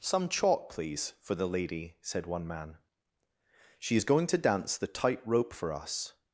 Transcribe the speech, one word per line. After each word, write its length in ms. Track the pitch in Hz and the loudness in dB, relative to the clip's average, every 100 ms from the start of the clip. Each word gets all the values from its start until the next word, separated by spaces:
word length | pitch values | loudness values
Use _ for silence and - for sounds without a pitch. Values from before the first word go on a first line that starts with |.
"Some 260 | - 190 175 | 2 0 2
chalk, 420 | - 202 175 - | 2 4 4 0
please, 420 | - 160 73 - _ | -6 -4 -4 -6 _
for 140 | - | -4
the 120 | 90 92 | 0 0
lady," 480 | 92 85 82 85 _ | 0 -2 -4 -8 _
said 240 | - 95 | -6 -6
one 220 | 85 85 85 | -2 -4 -4
man. 320 | 82 78 78 _ _ _ _ _ _ _ _ - _ | -6 -10 -14 _ _ _ _ _ _ _ _ -20 _
"She 200 | - 113 | 0 2
is 120 | - | 6
going 200 | 147 170 | 4 4
to 100 | 170 | 2
dance 400 | 131 98 - - | 4 2 -2 -4
the 100 | 98 | -4
tight 340 | - 127 127 110 | 0 0 0 2
rope 240 | 117 120 | 2 2
for 220 | - 82 | -4 -6
us." 400 | 73 - - - _ _ | -6 -6 -8 -10 _ _